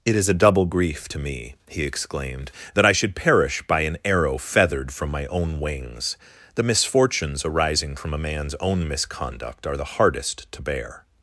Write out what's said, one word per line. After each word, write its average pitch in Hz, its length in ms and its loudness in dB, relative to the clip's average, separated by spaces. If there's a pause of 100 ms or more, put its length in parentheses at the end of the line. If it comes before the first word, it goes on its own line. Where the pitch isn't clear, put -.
"It 113 120 4
is 98 120 4
a 98 60 4
double 95 320 6
grief 85 460 -2
to 78 100 -8
me," 65 380 -8 (100)
he 87 160 -6
exclaimed, 67 680 -6 (220)
"that 104 100 6
I 104 80 8
should - 240 0
perish 98 500 2
by 80 140 2
an 78 240 -2
arrow 85 320 2
feathered 71 560 2
from 76 160 -4
my 71 180 -4
own 82 320 -2
wings." 65 580 -6 (380)
The - 80 0
misfortunes 113 800 2
arising 78 540 0
from 76 160 -6
a 76 120 -4
man's 73 360 -4
own 90 260 0
misconduct 60 800 -6
are 71 80 -2
the - 240 -6
hardest 85 540 2
to - 80 -14
bear. - 440 -6 (180)